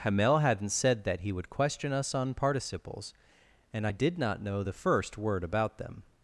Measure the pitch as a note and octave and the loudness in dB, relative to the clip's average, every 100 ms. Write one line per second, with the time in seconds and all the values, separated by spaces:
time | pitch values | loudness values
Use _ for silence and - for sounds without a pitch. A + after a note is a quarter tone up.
0 | A2+ G2 A2 D#3 D3 G2+ G#2 - C3 A#2 | 2 4 6 6 4 2 0 2 2 2
1 | G2+ F2+ G2 F#2 - - D3 - C#3+ C#3 | 0 -2 -2 -4 -6 -2 -2 0 -2 -2
2 | C3+ C3+ C3 B2+ C#3 C3+ - F2+ - - | -2 -2 -2 0 0 0 -4 -8 -10 -12
3 | - - _ _ _ _ _ A2 G#2+ G2 | -12 -16 _ _ _ _ _ -2 -2 2
4 | C#3 F3 A#2 F#2+ G2+ G2+ G2 - F#3 B2+ | 0 2 -2 0 -2 -2 -2 -2 2 2
5 | - - G#2+ G2 E2+ G#2+ A2 - E2 - | 0 -4 -2 0 0 0 0 -4 -12 -12
6 | - _ | -18 _